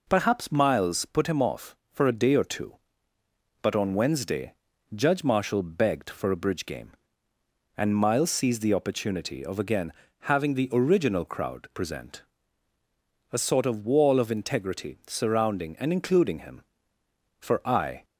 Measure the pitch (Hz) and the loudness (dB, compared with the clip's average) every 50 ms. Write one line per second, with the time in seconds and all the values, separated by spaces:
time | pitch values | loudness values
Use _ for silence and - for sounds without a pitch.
0 | _ _ - 180 - 233 240 - - - 151 143 139 139 131 110 92 87 87 - | _ _ 0 2 2 2 0 0 -2 -4 2 2 4 4 4 4 2 2 0 -4
1 | - _ - 156 147 - 160 143 127 104 60 - - - - _ _ _ _ - | -6 _ -2 -2 0 0 0 0 0 0 -2 -6 -12 -20 -20 _ _ _ _ 0
2 | 147 127 120 107 123 127 143 127 - _ - - - - - _ _ _ _ _ | 2 2 2 2 2 4 4 2 2 _ -6 -10 -10 -14 -14 _ _ _ _ _
3 | _ _ _ _ _ _ _ _ _ _ _ _ - 110 104 107 101 98 95 98 | _ _ _ _ _ _ _ _ _ _ _ _ -2 0 2 2 0 2 2 0
4 | 113 143 160 139 123 - 80 67 64 - _ _ _ _ _ _ _ _ 110 104 | 2 2 0 -2 -2 -4 -4 -6 -6 -10 _ _ _ _ _ _ _ _ -4 0
5 | 123 156 185 185 - 139 113 104 101 - 107 101 90 82 80 - 110 104 80 71 | 2 2 2 2 2 2 2 2 0 0 -2 -2 -2 -4 0 0 0 0 0 -4
6 | - - - - - 98 95 87 - 98 92 - - - 69 62 57 - - _ | -8 -16 -10 -4 -2 -2 -2 0 0 -2 -2 -2 -6 -10 -10 -12 -12 -18 -20 _
7 | _ _ _ _ _ _ _ _ _ _ _ _ _ _ _ - 104 104 104 104 | _ _ _ _ _ _ _ _ _ _ _ _ _ _ _ -2 0 2 2 4
8 | 107 107 110 127 165 180 - - - 127 120 110 110 107 101 90 - 101 95 - | 4 4 4 4 2 0 0 0 0 0 0 0 2 2 2 2 0 -4 -6 -4
9 | - 113 95 87 76 - - 65 67 76 98 101 104 92 113 98 87 80 - - | -4 -4 -4 -4 -6 -8 -10 -8 -8 -6 -4 -4 -2 0 -2 -2 -2 -6 -10 -16
10 | _ _ _ _ - - 143 139 143 147 139 131 135 127 120 123 123 143 190 208 | _ _ _ _ -2 0 0 2 2 0 0 0 -2 2 2 2 4 4 4 4
11 | 151 123 98 87 80 - - - 78 64 64 62 - - _ - 92 78 78 65 | 4 2 0 0 -2 -4 -6 -6 -6 -6 -6 -12 -18 -14 _ -6 -6 -6 -6 -10
12 | 60 - - - _ _ _ _ _ _ _ _ _ _ _ _ _ _ _ _ | -10 -14 -18 -20 _ _ _ _ _ _ _ _ _ _ _ _ _ _ _ _
13 | _ _ _ _ _ _ - 120 - - 156 131 123 131 113 107 101 113 131 151 | _ _ _ _ _ _ -4 -4 0 2 2 2 2 0 -4 -4 -2 2 4 4
14 | 151 139 131 131 120 110 113 107 98 - 139 120 95 95 90 - - 78 - _ | 6 6 4 4 2 0 -2 -6 -4 -4 -4 -2 -2 -4 -6 -6 -8 -12 -14 _
15 | _ - - - 123 110 110 113 110 110 104 90 87 80 80 - 127 151 175 185 | _ -12 -6 -4 -2 0 2 2 2 0 -2 -4 -6 -8 -8 -6 -4 -2 -2 -2
16 | - - 185 180 165 110 82 73 - 65 65 65 _ _ _ _ _ _ _ _ | -2 2 2 4 4 2 -2 -6 -8 -14 -16 -18 _ _ _ _ _ _ _ _
17 | _ _ _ _ _ _ _ _ - - - - _ 120 127 101 78 67 64 - | _ _ _ _ _ _ _ _ -2 -2 -2 0 _ 0 0 0 0 -2 -8 -12
18 | _ _ _ | _ _ _